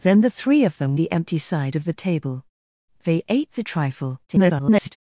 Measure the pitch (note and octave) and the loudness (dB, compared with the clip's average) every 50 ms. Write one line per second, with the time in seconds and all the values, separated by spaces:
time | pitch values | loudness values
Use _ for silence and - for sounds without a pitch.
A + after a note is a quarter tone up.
0 | - F#3 G3 G#3 A3 B3 - - - C4 C#4+ D4+ C4 F#3 - - C#3+ C#3 C#3 D3 | 4 6 4 6 4 2 -2 -2 0 2 2 4 2 2 0 -4 -4 -2 0 -2
1 | D#3+ - F3+ E3 E3 - F3 D#3 - - F3+ D3+ C#3 C3+ C3+ D#3 D3+ E3+ D#3 - | -2 0 -2 -4 -2 -2 -4 -4 -2 -2 -2 -2 -2 -2 -4 -4 -4 -4 -8 -4
2 | - F#3+ E3+ D3+ - C3+ B2+ C3 - _ _ _ _ _ _ _ _ _ _ _ | -4 -2 -2 -2 -4 -6 -8 -8 -12 _ _ _ _ _ _ _ _ _ _ _
3 | _ F3 E3 E3 - - G#3 C4+ D#4 _ _ B3 A3 - - E3 D3 C3+ C3 - | _ -2 -2 -2 0 -2 -2 -2 -2 _ _ -8 -8 -4 -4 -2 -2 -2 -4 -6
4 | C#3+ C3 C3 - _ - - G3+ F#3+ F3 E3 C3+ C#3 C#3+ G#3+ G2+ - - - _ | -6 -8 -8 -10 _ 0 2 4 4 4 2 0 2 2 2 2 2 -2 -10 _
5 | _ | _